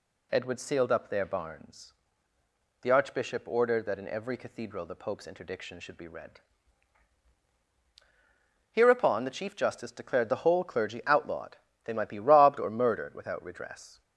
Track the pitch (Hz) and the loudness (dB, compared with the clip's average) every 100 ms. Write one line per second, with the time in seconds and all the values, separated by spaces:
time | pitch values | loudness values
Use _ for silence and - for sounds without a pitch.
0 | _ _ _ 123 123 120 - 143 123 117 | _ _ _ -4 -2 -8 -4 0 2 0
1 | - 101 90 95 80 78 - - - _ | 0 -4 -2 -4 -6 -14 -20 -20 -20 _
2 | _ _ _ _ _ _ _ _ 123 131 | _ _ _ _ _ _ _ _ 4 4
3 | 139 - 120 120 - 117 120 113 104 98 | 4 -6 -6 -8 -4 -2 0 0 -2 -6
4 | 98 110 113 120 120 - 110 98 85 90 | -6 -8 -6 -8 -10 -12 -10 -10 -10 -10
5 | - 98 - 92 85 92 - 87 - - | -8 -8 -10 -16 -12 -10 -12 -14 -16 -16
6 | 85 82 - - _ _ _ _ _ _ | -16 -14 -18 -20 _ _ _ _ _ _
7 | _ _ _ _ _ _ _ _ _ - | _ _ _ _ _ _ _ _ _ -20
8 | _ _ _ _ _ _ _ - 240 247 | _ _ _ _ _ _ _ 4 6 6
9 | 151 107 131 - 196 - 117 - 120 - | 4 2 -2 -8 -10 -2 -2 -2 -14 -14
10 | - 131 110 123 165 175 180 123 107 117 | -2 0 0 2 2 2 0 -2 -2 -4
11 | - 147 - 78 - - _ _ - 110 | 2 2 2 -8 -8 -18 _ _ -8 -6
12 | 101 104 113 151 143 - 95 110 123 92 | -6 -4 6 8 8 6 -6 0 0 0
13 | 73 - 110 90 87 90 - - - - | -6 -10 -10 -10 -10 -14 -14 -16 -20 -20
14 | _ | _